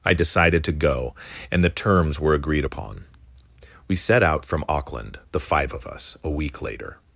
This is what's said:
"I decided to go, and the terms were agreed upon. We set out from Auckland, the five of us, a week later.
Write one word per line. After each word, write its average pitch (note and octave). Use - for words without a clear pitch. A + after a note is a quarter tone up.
"I F#2
decided E2+
to -
go, C#2
and F2
the F2
terms E2
were D2+
agreed D2
upon. G#1
We F#2
set A2
out D#2
from D#2
Auckland, B1
the D2+
five -
of -
us, -
a D#2+
week D2+
later. -